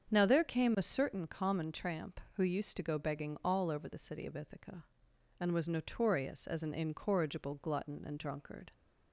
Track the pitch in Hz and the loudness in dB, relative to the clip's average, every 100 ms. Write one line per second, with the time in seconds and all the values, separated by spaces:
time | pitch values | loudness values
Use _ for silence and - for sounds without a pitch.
0 | - 214 202 285 330 240 247 208 175 - | 4 6 8 8 6 4 4 4 0 0
1 | 285 190 165 - 190 196 160 - 180 160 | 0 0 -6 -2 0 2 -2 -4 -4 -4
2 | 185 - - - 185 180 214 - 156 156 | -8 -12 -10 0 2 2 -2 -2 -2 0
3 | 160 147 151 151 180 190 175 147 160 - | 0 -2 -4 -2 0 2 2 -2 -4 -10
4 | - 156 143 147 151 - - 175 - _ | -8 -8 -6 -8 -10 -12 -12 -14 -16 _
5 | _ _ _ _ 175 170 160 165 - - | _ _ _ _ 0 0 0 -2 -4 0
6 | 233 156 131 - - 160 156 147 160 151 | 2 4 0 -6 -4 -2 -2 -2 -2 -2
7 | - 190 156 160 139 143 165 147 - 147 | 0 2 2 -2 -6 -6 -2 -2 -4 -8
8 | - 147 151 143 - - 175 _ _ _ | -6 -6 -6 -6 -10 -14 -14 _ _ _
9 | _ | _